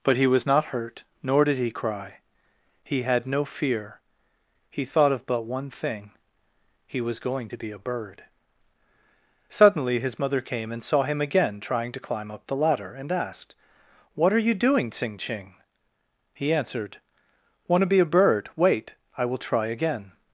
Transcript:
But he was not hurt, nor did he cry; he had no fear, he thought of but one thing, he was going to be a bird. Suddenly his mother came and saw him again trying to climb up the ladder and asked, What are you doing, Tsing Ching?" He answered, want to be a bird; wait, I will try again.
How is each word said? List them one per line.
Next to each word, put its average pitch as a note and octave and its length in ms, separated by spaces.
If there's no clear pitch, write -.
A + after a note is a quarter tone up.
But C3 140
he C3 100
was B2+ 180
not C#3 200
hurt, A#2 380
nor C#3 240
did C#3+ 120
he B2 140
cry; G2+ 460
he C3+ 200
had B2 240
no C#3 180
fear, A2+ 540
he C#3 160
thought C#3+ 260
of C3 140
but A#2+ 200
one C3 240
thing, G#2+ 420
he C3 140
was A#2 180
going B2 300
to A2+ 100
be A2 140
a G#2 60
bird. A2+ 460
Suddenly C#3+ 500
his B2 200
mother C3+ 220
came A2+ 300
and A#2 120
saw C#3 200
him D3 160
again C#3+ 400
trying A#2+ 320
to A#2 80
climb G#2+ 320
up - 160
the C#3 80
ladder B2 380
and C3+ 180
asked, A#2+ 440
What E3+ 180
are A3 80
you A3+ 140
doing, G#3+ 360
Tsing A2 280
Ching?" G2 380
He D3 200
answered, A#2+ 440
want F3 140
to F#3+ 40
be F#3+ 140
a E3+ 60
bird; D#3 500
wait, D#3+ 400
I B2+ 100
will B2 120
try A2+ 300
again. A#2 440